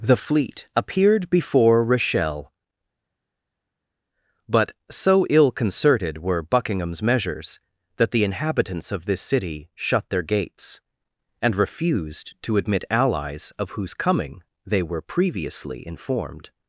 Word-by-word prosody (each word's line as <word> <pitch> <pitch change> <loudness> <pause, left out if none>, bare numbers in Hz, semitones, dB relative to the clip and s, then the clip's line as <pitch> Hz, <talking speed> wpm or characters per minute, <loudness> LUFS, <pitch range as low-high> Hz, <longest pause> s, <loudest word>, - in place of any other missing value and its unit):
The 125 +2 +5
fleet 150 -6 -2
appeared 195 -1 +3
before 115 -10 +5
Rochelle; 80 - 0 2.0
but - - +3 0.2
so 190 0 +5
ill 150 -4 +6
concerted 105 - +1
were 90 -1 -1
Buckingham's 90 -2 -1
measures, 120 +1 -1 0.4
that 115 - +2
the 115 -3 +3
inhabitants 100 - -2
of 95 -5 -5
this 100 -1 -1
city 85 - -2
shut - - 0
their 90 - -1
gates 100 +3 -3 0.6
and 115 -4 +2
refused 100 - -2
to 110 - -1
admit 100 -2 0
allies 90 - 0
of - - -5
whose - - -5
coming - - -2 0.2
they 100 -3 +1
were 85 -1 -5
previously 90 - -3
informed. 85 -1 -7
105 Hz, 120 wpm, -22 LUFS, 85-130 Hz, 2.0 s, ill